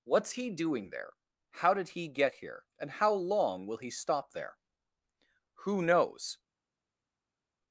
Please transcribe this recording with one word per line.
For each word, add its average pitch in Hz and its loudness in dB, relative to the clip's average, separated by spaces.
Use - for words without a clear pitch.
What's 170 2
he 247 -6
doing 156 -2
there, 57 -12
how 185 4
did 190 -2
he 170 -8
get 135 2
here, - -14
and 151 -8
how 214 2
long 170 0
will 110 -6
he 123 -10
stop - -4
there? - -10
Who 196 -2
knows 165 2